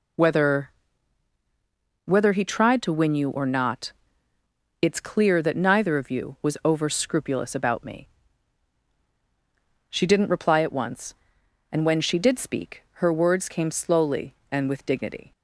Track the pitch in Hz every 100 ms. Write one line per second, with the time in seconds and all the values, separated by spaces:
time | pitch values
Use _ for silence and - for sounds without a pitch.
0 | _ - 165 156 147 139 135 _ _ _
1 | _ _ _ _ _ _ _ _ _ _
2 | - 196 208 196 190 - 226 254 190 160
3 | 160 147 139 135 135 131 127 120 - _
4 | _ _ _ _ _ _ _ _ 165 -
5 | - - 208 175 160 160 190 202 190 147
6 | 127 123 - 139 151 - 160 156 151 -
7 | - 160 139 127 127 131 127 117 - -
8 | - _ _ _ _ _ _ _ _ _
9 | _ _ _ _ _ _ _ _ _ -
10 | 175 202 208 180 - 156 160 139 117 131
11 | - _ _ _ _ _ _ 151 160 160
12 | - 175 233 254 - 117 - - _ -
13 | 175 160 170 185 - - 160 - - 165
14 | 151 135 131 _ _ 139 135 139 - 131
15 | 101 - - _